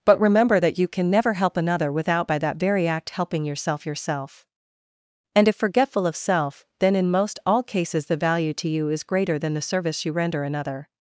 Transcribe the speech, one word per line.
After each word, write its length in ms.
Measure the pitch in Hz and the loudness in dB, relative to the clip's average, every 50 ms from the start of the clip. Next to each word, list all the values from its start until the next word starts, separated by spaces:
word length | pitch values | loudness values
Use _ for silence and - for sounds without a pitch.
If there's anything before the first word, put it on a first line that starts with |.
| _ | _
But 140 | 208 202 185 | 6 6 6
remember 400 | 214 208 202 214 233 240 226 - | 6 4 6 4 4 4 4 4
that 200 | - 156 - 175 | 4 2 2 0
you 80 | 180 | -2
can 240 | 175 - 190 180 175 | 0 0 -2 0 2
never 220 | 190 214 233 240 208 | 2 2 2 0 0
help 240 | 175 196 180 _ | 0 0 0 _
another 340 | 180 165 170 175 170 165 143 | 0 0 0 0 0 0 -2
without 380 | 143 156 160 - 170 170 170 | -2 -2 0 0 0 0 0
by 120 | - 156 147 | -2 -2 -2
that 180 | 156 151 143 | -2 -4 -2
very 300 | 160 175 190 202 196 170 | -2 0 0 2 2 0
act 240 | 165 160 160 _ - | 0 -2 -4 _ -8
helping 340 | - - 175 _ - 156 151 | -6 -6 -4 _ -2 -4 -2
yourself 400 | 147 143 143 - 165 151 147 - | -4 -6 -4 -4 -4 -4 -4 -6
yourself; 600 | 156 147 - - - 151 139 135 139 - - _ _ _ _ _ _ _ _ _ _ _ _ _ _ _ _ _ _ _ | -8 -8 -6 -4 -4 -4 -4 -6 -10 -16 -20 _ _ _ _ _ _ _ _ _ _ _ _ _ _ _ _ _ _ _
and 140 | 208 208 214 | 4 4 4
if 80 | 202 | 2
forgetful 500 | _ - 202 175 247 269 - - 208 185 | _ -4 0 2 2 0 2 0 -2 -2
of 80 | 170 160 | -2 -4
self, 500 | - - - 185 170 147 143 - - _ _ _ _ | -2 -2 0 0 0 0 -4 -6 -12 _ _ _ _
then 160 | 190 190 196 | 2 2 2
in 160 | 190 185 180 | 2 2 2
most 260 | 180 185 202 208 - - _ | 2 0 0 -2 -6 -6 _
all 180 | - 208 247 247 | 0 0 0 0
cases 420 | - - 190 170 - - 160 147 | -2 -4 -4 -4 -2 -4 -4 -2
the 100 | _ 170 | _ -4
value 380 | 147 170 165 165 170 165 156 147 | -2 0 0 0 0 -2 -2 -4
to 160 | - - 160 | -4 -4 -2
you 180 | 156 156 151 | -2 -2 0
is 160 | 151 156 156 - | -2 -2 -4 -4
greater 340 | - 190 190 196 190 160 | -2 -2 -2 0 0 -2
than 180 | 147 160 156 151 | -2 -2 -2 -4
the 60 | 151 | -4
service 440 | 147 - - 185 170 165 151 - - | -4 -4 -4 -2 -2 -4 -6 -4 -6
you 80 | 160 151 | -4 -2
render 320 | 170 170 170 165 147 143 | -2 -2 -2 -2 -4 -4
another. 440 | 143 147 147 143 139 135 135 143 _ _ _ _ | -4 -4 -4 -6 -6 -8 -10 -12 _ _ _ _